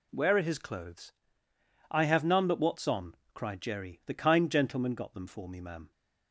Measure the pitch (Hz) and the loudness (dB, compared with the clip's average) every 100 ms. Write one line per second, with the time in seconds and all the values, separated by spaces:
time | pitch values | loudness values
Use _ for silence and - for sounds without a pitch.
0 | _ 135 156 202 160 160 - 98 85 85 | _ -2 2 4 2 -4 -6 -8 -8 -14
1 | - _ _ _ _ _ _ _ _ 156 | -20 _ _ _ _ _ _ _ _ 0
2 | 156 160 160 190 185 175 165 - - 107 | 4 4 4 4 4 2 2 0 -2 -2
3 | 87 - _ - 110 98 120 101 95 90 | -2 -14 _ -8 -8 -6 -6 -6 -8 -12
4 | - - 156 165 165 151 135 131 127 117 | -10 0 4 4 4 2 2 0 -2 -4
5 | 104 - 92 - 90 90 87 85 78 _ | -8 -10 -10 -10 -10 -10 -10 -12 -16 _
6 | _ _ _ | _ _ _